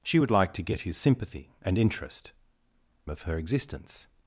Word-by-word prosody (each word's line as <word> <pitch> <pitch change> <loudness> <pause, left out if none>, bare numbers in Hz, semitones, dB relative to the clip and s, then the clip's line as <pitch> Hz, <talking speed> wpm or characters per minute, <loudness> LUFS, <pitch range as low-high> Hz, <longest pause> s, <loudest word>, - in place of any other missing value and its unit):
She 165 - +4
would 140 -5 +5
like 95 -5 +4
to - - -5
get - - -3
his - - -5
sympathy 130 -6 0
and 95 +2 0
interest, 110 -2 -1 0.8
of 75 - -9
her 80 -2 -4
existence. 125 - -5
110 Hz, 170 wpm, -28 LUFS, 90-135 Hz, 0.8 s, would